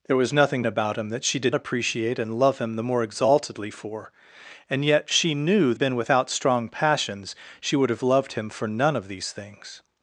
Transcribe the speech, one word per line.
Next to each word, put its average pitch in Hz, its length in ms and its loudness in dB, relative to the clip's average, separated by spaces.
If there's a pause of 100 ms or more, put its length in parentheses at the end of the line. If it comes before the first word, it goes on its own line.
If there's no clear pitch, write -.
There 135 100 2
was 127 160 2
nothing 139 300 4
about 107 320 0
him 107 140 -6
that 117 140 -6
she - 160 -2
did 123 160 2
appreciate 120 640 -2
and 113 200 -4
love 131 200 4
him 113 180 -4
the 113 60 -4
more 123 200 0
exaltedly 113 680 0
for; 104 420 -12 (560)
and 135 160 0
yet 147 260 2
she 165 240 0
knew 147 400 4
been 127 220 0
without 127 340 2
strong 123 400 0
passions 107 680 -2 (260)
she - 140 -2
would 135 140 4
have 120 140 -2
loved 131 300 2
him 107 160 -6
for 113 180 -6
none 127 300 0
of 95 100 -6
these 95 240 -10
things. - 500 -16 (220)